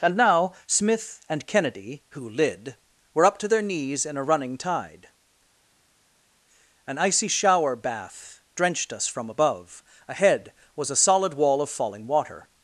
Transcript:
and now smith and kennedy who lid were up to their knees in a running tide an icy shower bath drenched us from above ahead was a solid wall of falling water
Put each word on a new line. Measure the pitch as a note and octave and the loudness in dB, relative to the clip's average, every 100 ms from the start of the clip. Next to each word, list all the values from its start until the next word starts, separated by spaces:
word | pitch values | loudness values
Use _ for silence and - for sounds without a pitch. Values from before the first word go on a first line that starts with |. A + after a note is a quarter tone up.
and | F3 F#3 | 0 4
now | A#3 E3+ F3+ - | 4 4 0 -6
smith | - - G#3 A3+ - - - | -4 0 2 0 -4 -18 -8
and | D#3 | -8
kennedy | - G#3 D3+ G#2 G2 D3 _ | 0 0 0 -6 -14 -16 _
who | D3 A#2 | -14 -8
lid | A#2 D3 F2+ B2 - _ _ _ | 0 0 0 -14 -18 _ _ _
were | D3+ | 4
up | F3+ - | 4 4
to | G#3 | -2
their | A3 | 0
knees | G#3 E3+ C3+ C#3 | 0 -4 -4 -4
in | D3+ | -6
a | C#3+ | -6
running | C3+ D#3 B2+ C3 | 0 0 -2 -8
tide | F3+ D#3+ F2+ E2 - _ _ _ _ _ _ _ _ _ _ _ _ _ _ _ _ _ - | -4 -4 -6 -18 -20 _ _ _ _ _ _ _ _ _ _ _ _ _ _ _ _ _ -12
an | C3+ | -2
icy | F#3+ - G#3+ | 0 0 -2
shower | - G3 F#3 D3 A#2+ | 2 4 4 2 -2
bath | B2+ A2+ F#2 - - - _ - | -4 -6 -10 -16 -20 -20 _ -2
drenched | F3+ E3 - | 0 0 -6
us | G#2+ - | -6 -6
from | - A2+ | -6 -8
above | G#2+ D3+ F#2+ F2 - _ - - | 0 0 0 -12 -20 _ -20 -14
ahead | B2+ F#3+ C3 - _ _ - | 2 4 4 -4 _ _ -8
was | C#3 | -4
a | C3 | 2
solid | - F#3+ F#3+ C#3+ | 4 4 2 2
wall | D3 C#3 | 2 2
of | D3 | -2
falling | - A#2 G2+ A2 | -4 -6 -6 0
water | D3 C3 D#2+ - _ | 0 0 -12 -20 _